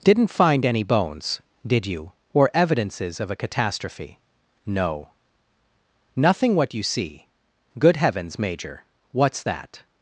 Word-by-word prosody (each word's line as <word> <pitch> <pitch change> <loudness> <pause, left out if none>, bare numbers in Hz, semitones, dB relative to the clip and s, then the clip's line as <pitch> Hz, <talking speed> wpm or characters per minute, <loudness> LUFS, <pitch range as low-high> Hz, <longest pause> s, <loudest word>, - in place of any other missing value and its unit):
Didn't 215 +4 +7
find 155 -9 +4
any 120 -3 +2
bones, 95 -8 -1 0.2
did 120 -3 +1
you, 90 -2 -8 0.2
or 140 -2 +6
evidences 115 - 0
of - - -5
a - - -4
catastrophe?" - - -5 0.5
"No. 85 -7 -3 1.1
Nothing 190 - +4
what 145 -8 +1
you 110 - -5
see. 100 - -4 0.5
Good 165 +2 +6
heavens, 100 - -1
major! 100 -6 -6 0.3
What's - - +1
that?" - - -7
115 Hz, 125 wpm, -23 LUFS, -, 1.1 s, Didn't